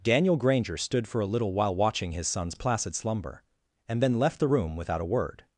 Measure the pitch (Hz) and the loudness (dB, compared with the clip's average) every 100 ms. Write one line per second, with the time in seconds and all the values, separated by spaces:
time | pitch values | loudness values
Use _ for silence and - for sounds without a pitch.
0 | 113 123 185 165 123 135 101 80 - 127 | 2 4 4 4 4 2 0 -6 -2 -2
1 | 110 117 98 113 107 92 104 92 104 - | 0 -2 0 0 0 0 0 2 2 0
2 | 87 82 82 98 87 82 127 113 95 - | -6 -4 -4 -4 -4 -4 -2 -2 -2 -4
3 | 110 110 82 - _ _ _ _ - 117 | -4 -4 -6 -12 _ _ _ _ -4 2
4 | 131 117 147 - 147 139 80 80 85 82 | 2 4 0 2 2 2 0 -4 -4 -4
5 | 85 117 82 - _ | 0 -2 -2 -8 _